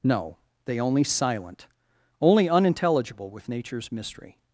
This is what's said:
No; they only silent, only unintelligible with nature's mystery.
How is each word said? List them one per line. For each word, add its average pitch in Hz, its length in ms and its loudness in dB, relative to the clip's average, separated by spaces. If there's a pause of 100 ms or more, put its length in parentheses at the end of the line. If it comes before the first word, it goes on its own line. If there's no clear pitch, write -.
No; 95 340 0 (280)
they 120 140 -4
only 131 240 2
silent, 110 640 -4 (520)
only 185 300 6
unintelligible 160 800 2
with 104 200 -12
nature's 120 440 -8
mystery. 107 480 -12 (140)